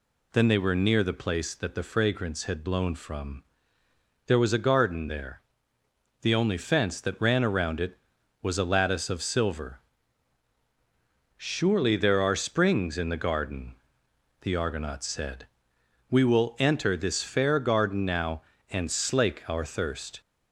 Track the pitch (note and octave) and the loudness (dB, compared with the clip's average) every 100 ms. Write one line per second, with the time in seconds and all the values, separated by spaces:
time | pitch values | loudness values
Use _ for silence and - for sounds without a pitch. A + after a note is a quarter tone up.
0 | _ _ _ A#2+ A2+ G#2 F#2 F2+ G2+ A2 | _ _ _ 2 4 4 4 2 4 4
1 | F#2 F2 - E2+ D#2+ - F2 - E2+ A2+ | 2 -2 -2 -2 -4 -8 -6 -6 -4 0
2 | G#2+ F#2+ F2 D#2 - E2 D#2 F#2 F#2 D#2+ | 0 -2 -8 -6 -6 -6 -2 -2 -2 -4
3 | - D2+ C#2+ C2+ _ _ _ _ _ _ | -8 -10 -8 -12 _ _ _ _ _ _
4 | _ _ - B2 A#2 A2+ C3 C3+ A2+ E2 | _ _ 0 2 4 2 2 4 2 0
5 | D#2 D2+ C2+ - _ _ _ _ _ _ | -6 -6 -10 -16 _ _ _ _ _ _
6 | _ _ A2+ A2+ A2+ F2+ - D#3+ G2 - | _ _ 0 2 2 -2 0 2 2 -2
7 | G2 F#2+ A2 B2+ A#2 G2 E2 D#2+ F#2 - | -6 0 2 2 2 0 0 -2 -4 -6
8 | _ _ _ _ G2 F2+ F2+ F#2+ F#2 F2+ | _ _ _ _ -4 -2 2 2 2 -2
9 | - F2 - B2+ G#2+ D2+ C2 - _ _ | -4 -6 -2 0 0 -2 -12 -14 _ _
10 | _ _ _ _ _ _ _ _ _ _ | _ _ _ _ _ _ _ _ _ _
11 | _ _ _ _ - - F3+ G#3 B2 G#2 | _ _ _ _ -8 0 2 2 2 4
12 | G2+ G2 F#2+ F#2 - - F#3 D3+ F2 D#2+ | 4 4 2 0 -2 2 2 2 0 -4
13 | E2+ E2 F2+ D#2 C#2 C#2 B1 - _ _ | -4 -2 -2 -2 -4 -8 -12 -18 _ _
14 | _ _ _ _ G2+ F2 E2 D#2 D2+ C#2+ | _ _ _ _ -4 -2 -2 -4 -6 -8
15 | - - C#2+ C2 - _ _ _ _ _ | -8 -8 -8 -10 -20 _ _ _ _ _
16 | _ B2+ B2+ A#2 A#2 - C3+ D3+ G2+ F2+ | _ 4 6 4 2 0 0 2 0 0
17 | F#2 - - - C#3 D3+ A#2+ A2 G#2 G2 | -2 -4 -4 0 0 0 2 2 2 0
18 | F#2+ F2 E2 D#2 _ _ _ G2 E2 - | -2 -2 -2 -6 _ _ _ -6 -4 -4
19 | - C3 A2 - - E2 D#2+ - D#2+ D2 | -2 2 2 0 -6 -4 -4 -4 -6 -6
20 | - - _ _ _ | -14 -18 _ _ _